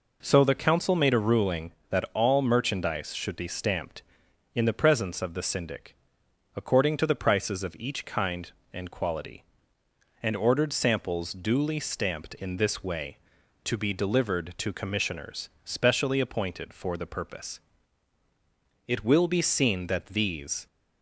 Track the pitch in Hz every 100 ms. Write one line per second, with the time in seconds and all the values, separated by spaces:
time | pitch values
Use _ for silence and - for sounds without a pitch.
0 | _ _ - 143 135 135 - 170 - 180
1 | 139 120 104 117 98 85 82 _ _ 95
2 | - 107 120 139 131 120 - 95 87 76
3 | - - - 87 87 - 110 90 69 -
4 | _ _ _ _ _ 120 113 - 156 143
5 | 92 - 90 87 - 92 82 71 - _
6 | _ _ _ _ _ - - 131 147 151
7 | 156 143 - 101 - 95 92 - - -
8 | - - 95 87 87 _ _ - 90 -
9 | 90 80 67 55 _ _ _ _ _ _
10 | _ _ 110 104 110 131 151 - 123 107
11 | - 87 85 92 98 127 151 156 - -
12 | 98 80 - - 95 90 107 - 92 82
13 | 71 - _ _ _ _ - 110 104 95
14 | 101 123 107 90 82 - 107 - 98 101
15 | - 82 71 - - _ - - 123 -
16 | 135 135 127 - 95 - 78 - 95 85
17 | 85 - 80 - - - _ _ _ _
18 | _ _ _ _ _ _ _ _ - 120
19 | 107 151 175 175 - - 131 92 87 90
20 | - 101 104 80 71 - - _ _ _